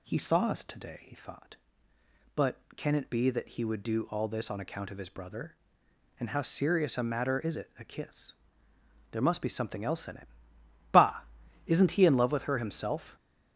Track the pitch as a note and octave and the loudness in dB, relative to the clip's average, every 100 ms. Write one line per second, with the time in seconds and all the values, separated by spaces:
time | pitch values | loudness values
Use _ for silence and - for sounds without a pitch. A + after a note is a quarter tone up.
0 | - D#3+ - E3+ A3+ - - - F2 D#2 | -4 -4 2 2 2 -4 -8 -10 -12 -14
1 | - - - F2+ - - _ _ _ _ | -18 -16 -14 -14 -20 -20 _ _ _ _
2 | _ _ _ - C3+ - _ - D3 D3 | _ _ _ 0 0 0 _ -4 0 0
3 | C3+ A#2 B2+ A#2+ - - A2+ G#2+ G#2 A2 | 0 0 2 0 -6 -4 -2 -2 -2 -2
4 | G#2+ G#2+ G#2+ A2 - G2+ F#2+ - G2 G2 | -2 -4 -2 -2 -4 -6 -6 -8 -8 -8
5 | F#2 - F#2 G#2+ D#3+ _ _ _ _ _ | -10 -10 -10 -10 -12 _ _ _ _ _
6 | _ _ A2+ C#3+ C3 - C#3+ E3+ D3 - | _ _ -4 -2 -2 -2 0 2 0 -2
7 | A#2 A#2 B2+ C3 D#3+ C#3 - - A2 - | -2 -2 0 0 -2 -4 -10 -14 -12 -10
8 | - - - - _ _ _ _ - - | -10 -12 -18 -20 _ _ _ _ -20 -20
9 | _ A2+ C#3 E3+ B2 - A2 G2 A2 D#3+ | _ 0 2 2 -2 -2 -4 -2 -4 -4
10 | - - - - - - - _ - F3+ | -6 -12 -18 -20 -20 -20 -20 _ 6 8
11 | C#3 - - - - - - E3 F#3 - | 8 0 -16 -20 -20 -18 0 4 4 8
12 | F3+ C3 B2 C#3 - C3 A2 - G#2 D#3 | 6 8 4 2 -2 -2 -2 -4 -4 -6
13 | - - _ _ _ | -8 -20 _ _ _